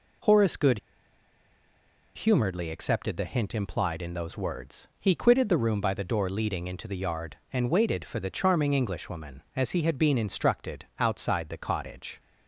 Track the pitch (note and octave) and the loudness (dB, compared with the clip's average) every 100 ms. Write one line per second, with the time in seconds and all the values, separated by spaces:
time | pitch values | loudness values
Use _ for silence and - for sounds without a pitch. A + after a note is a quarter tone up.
0 | _ _ - G#3 G3+ - C#3+ A2+ _ _ | _ _ 4 6 6 4 2 2 _ _
1 | _ _ _ _ _ _ _ _ _ _ | _ _ _ _ _ _ _ _ _ _
2 | _ - G#3+ F#3 G#2 F2+ E2 D#2+ - A#2 | _ -2 4 4 4 0 -6 -4 -2 0
3 | - F2 F2 C3 G#2 A2 G2 - F#2 E2 | -2 -4 -2 -2 -2 -2 -2 0 -2 -2
4 | E2+ F2 E2+ - F#2 B1+ B1+ - - _ | -6 -4 -6 -4 -4 -4 -10 -12 -12 _
5 | G3 F3 - A#3+ A3+ D#3+ A#2 G#2 G2 G2 | 0 4 6 4 4 2 2 0 0 -2
6 | F#2+ A2 F#2+ G2 G#2+ F#2 F2+ F#2 F#2 F#2+ | -2 -2 0 -2 -2 -2 -6 -8 -8 -4
7 | F#2 D#2+ E2 - _ B2+ B2 E3+ A3+ F#2+ | -4 -4 -8 -14 _ -2 0 2 0 -2
8 | - A2 F#2 - F#3+ E3+ C#3+ C#3+ A2+ F2 | -2 -2 -2 0 2 2 2 2 0 -2
9 | - E2+ D2+ C2+ _ - C3 F3 D#3 C#3 | -6 -8 -8 -14 _ -2 0 2 0 2
10 | D#3 C3 G#2+ - C#3 G2+ - D2 - - | 2 2 0 0 0 0 -8 -10 -14 -2
11 | A#2+ G#2+ - F2+ D#2+ E2 - D#2+ C#2+ A#1 | -2 0 0 0 -2 -8 -4 -4 -4 -12
12 | - - _ _ | -12 -14 _ _